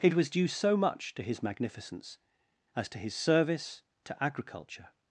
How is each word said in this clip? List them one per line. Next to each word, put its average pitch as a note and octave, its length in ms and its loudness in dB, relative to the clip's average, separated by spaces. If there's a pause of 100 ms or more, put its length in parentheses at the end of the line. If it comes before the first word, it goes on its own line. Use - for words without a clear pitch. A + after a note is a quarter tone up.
It F3 140 6
was D#3+ 160 4
due F3+ 160 2
so G#3 280 2
much - 380 0
to - 100 -8
his A#2+ 200 -4
magnificence - 720 -6 (580)
as A#2 140 -2
to - 80 -12
his G#2 160 -8
service D#3+ 720 2 (220)
to - 180 -4
agriculture. F2+ 640 -6 (220)